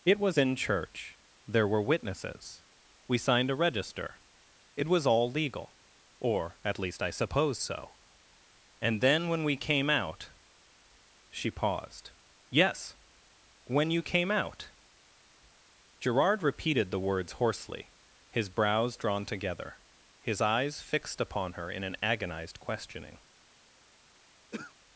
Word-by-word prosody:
It 195 +4 +6
was 195 -5 +1
in 130 -2 +5
church 130 - -3 0.3
there 110 0 +4
were 105 +1 +2
witnesses, 110 - -3 0.4
we 125 -1 +2
signed 125 +2 +4
a - - +1
register 130 - -1 0.6
it 145 +1 -1
was 175 -3 +3
all 120 -1 +5
legal, 150 +1 -3 0.5
or 85 +3 -1
at 100 -1 -2
least 90 -3 -4
I - - +1
suppose - - 0
so. - - -5 0.8
And 110 -1 +1
then 150 +6 +5
when 165 -1 0
we 145 -2 +2
came 145 0 +2
out" 100 - 0 1.0
she - - -3
paused. - - -4 0.4
"Yes - - +3 0.7
when 150 +5 +2
you 170 0 +2
came 175 +3 +2
out?" 210 - -2 1.3
Gerard 205 -2 +3
repeated 140 - +1
the 95 - -1
words 95 -2 -2
hoarsely, - - -2 0.4
his 105 -5 -1
brows 110 +4 +2
drawn 100 -2 -1
together, 95 -4 -6 0.4
his - - -1
eyes 125 +7 +1
fixed 150 - -3
upon 95 -3 -3
her 85 0 -7
in 95 - -6
an 95 -1 -4
agonized 95 -7 -2
questioning. - - -9
120 Hz, 125 wpm, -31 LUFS, 100-150 Hz, 1.3 s, It